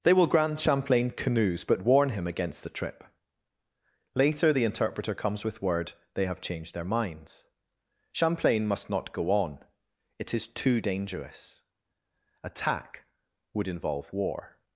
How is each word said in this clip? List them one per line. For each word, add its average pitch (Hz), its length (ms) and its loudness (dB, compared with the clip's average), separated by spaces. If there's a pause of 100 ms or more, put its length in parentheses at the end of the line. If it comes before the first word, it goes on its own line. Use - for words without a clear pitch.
They 175 100 6
will 185 140 8
grant 156 320 2
Champlain 131 520 4
canoes, 110 520 0
but 98 200 0
warn 135 260 4
him 98 180 -2
against 85 360 -2
the - 60 -10
trip. - 340 -8 (1120)
Later 151 360 4
the 135 120 2
interpreter 107 520 -2
comes 104 300 -4
with 110 160 -6
word 85 320 -2 (220)
they 98 100 0
have 90 160 -4
changed 82 320 -6
their 87 100 -6
minds. 90 640 -6 (640)
Champlain 139 560 2
must 101 220 -2
not - 240 -4
go 90 180 -2
on. 85 280 0 (600)
It - 140 -2
is 117 140 -2
too 123 340 0
dangerous. 95 840 -6 (800)
Attack - 640 -4 (480)
would 101 140 -2
involve 80 440 -4
war. 95 460 -6 (180)